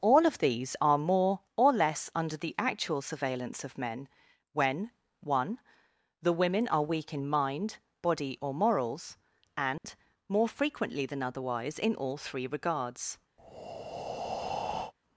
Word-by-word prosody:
All 280 +10 +9
of 325 - +3
these 130 +1 +1
are 145 -1 +7
more, 185 +5 +3
or 265 +5 +8
less 155 - +2
under 160 -1 -1
the 160 +1 -5
actual 175 - 0
surveillance 130 -5 -4
of 135 -2 -10
men, 125 +1 -5 0.4
when 150 - +1 0.3
one 145 - 0 0.6
the 175 0 +5
women 185 +7 +3
are 155 - +4
weak 155 0 -2
in 140 -1 -3
mind, 145 +8 0 0.2
body 150 -6 0
or 140 -1 -2
morals, 150 - +1 0.4
and' - - -2 0.4
more 210 +4 +4
frequently 220 - -1
than 135 +1 -5
otherwise 125 +2 -3
in 220 +1 +2
all 135 +1 -4
three 130 -2 -5
regards. 150 -3 -3
150 Hz, 130 wpm, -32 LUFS, 135-190 Hz, 0.6 s, All